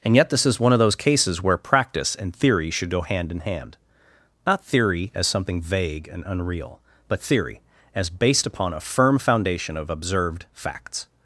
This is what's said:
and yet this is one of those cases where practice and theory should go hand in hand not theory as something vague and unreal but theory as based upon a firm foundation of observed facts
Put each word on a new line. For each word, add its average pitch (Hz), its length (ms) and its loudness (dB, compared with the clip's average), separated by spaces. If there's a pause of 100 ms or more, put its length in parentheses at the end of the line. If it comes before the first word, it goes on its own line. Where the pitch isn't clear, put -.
and 113 120 4
yet 147 140 6
this 135 160 0
is 135 140 2
one 123 140 6
of 120 60 4
those 107 160 6
cases 95 480 0
where 92 140 2
practice - 580 -2
and 95 200 -8
theory 87 360 0
should 90 180 -6
go 90 120 -2
hand 85 300 -4
in 85 100 -8
hand 82 360 -8 (680)
not 190 200 -2
theory 98 480 0
as 92 140 -2
something 92 340 -2
vague 82 460 -2
and 85 180 -12
unreal 87 540 -6 (280)
but 101 140 -2
theory 82 400 -2 (320)
as 92 160 -2
based 117 380 2
upon 92 260 -4
a 76 60 -8
firm 135 400 4
foundation 92 560 0
of 78 140 -6
observed 87 640 -2
facts - 540 -10 (180)